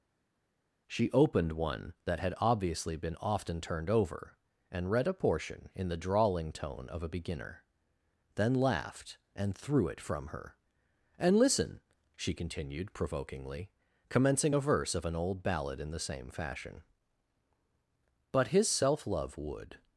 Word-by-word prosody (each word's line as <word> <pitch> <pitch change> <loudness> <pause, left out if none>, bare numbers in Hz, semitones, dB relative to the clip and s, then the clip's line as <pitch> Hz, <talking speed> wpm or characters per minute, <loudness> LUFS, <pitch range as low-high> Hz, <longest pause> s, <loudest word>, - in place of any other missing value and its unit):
She 115 - 0
opened 125 - +5
one 80 -4 -4
that - - -1
had - - -1
obviously 90 -8 +1
been 80 +2 -6
often 100 -6 -2
turned 85 +1 -5
over, 110 -5 0 0.3
and 90 +1 -4
read 125 +6 +3
a 190 - +2
portion - - -1
in 95 -1 -4
the 85 -1 -3
drawling 95 -3 +2
tone 60 -4 -9
of 85 - -8
a 85 - -5
beginner; 90 -1 -8 0.7
then 115 +6 +3
laughed, 130 0 0 0.2
and 100 -1 -3
threw 140 +2 +2
it - - -8
from - - -5
her. - - -12 0.6
"And 180 +4 +6
listen," 255 +2 +4 0.3
she - - -3
continued, 85 +2 -7
provokingly, 70 +8 -6 0.4
commencing 135 +4 +5
a 145 - +4
verse 145 +1 +2
of 90 - -3
an 85 0 -3
old 90 +3 -2
ballad - - -2
in 75 - -7
the 85 - -6
same 65 -2 -6
fashion. - - -8 1.5
But 130 -1 +4
his 200 +4 +6
self 140 - +3
love 100 -3 -3
would 75 +1 -10
95 Hz, 145 wpm, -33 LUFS, 80-130 Hz, 1.5 s, And